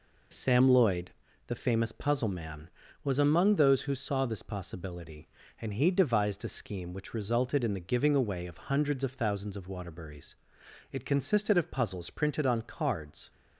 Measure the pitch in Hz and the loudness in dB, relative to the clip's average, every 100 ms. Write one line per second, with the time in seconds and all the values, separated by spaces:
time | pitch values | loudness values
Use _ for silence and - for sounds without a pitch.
0 | _ _ _ - - 123 131 127 110 90 | _ _ _ -4 2 4 6 6 6 2
1 | 90 _ _ _ _ 120 - 113 113 - | -4 _ _ _ _ -2 0 2 0 -2
2 | 143 139 113 90 80 76 80 _ - - | -2 0 0 -2 -6 -10 -14 _ -20 -8
3 | 139 131 147 160 196 190 139 135 - 139 | -2 2 4 4 2 4 4 4 0 -4
4 | - 135 131 110 - 104 - 92 92 87 | -2 -2 -2 -4 -4 -6 -4 -6 -6 -8
5 | 78 76 - _ - _ 110 101 160 180 | -10 -12 -16 _ -20 _ -6 2 2 4
6 | 151 113 104 98 104 - - 101 87 92 | 2 4 2 -2 -4 -6 -6 -6 -4 -8
7 | - 113 101 117 123 139 117 98 87 123 | -6 -6 0 0 2 0 0 -2 -2 0
8 | 147 143 110 90 87 - - 139 147 139 | 4 2 2 -2 -6 -10 -2 0 0 0
9 | 131 - 110 101 101 98 90 92 87 80 | -2 0 -2 0 -4 -6 -8 -8 -8 -10
10 | 78 76 - - _ _ - - - 131 | -10 -10 -14 -16 _ _ -20 -20 -12 -10
11 | - 143 - 208 - 180 - - 113 90 | -2 -2 2 0 4 2 2 -2 -2 -2
12 | - - 151 147 135 117 - - 147 92 | -8 -2 -2 2 0 0 -4 -4 -2 -2
13 | 76 - - _ _ | -6 -12 -16 _ _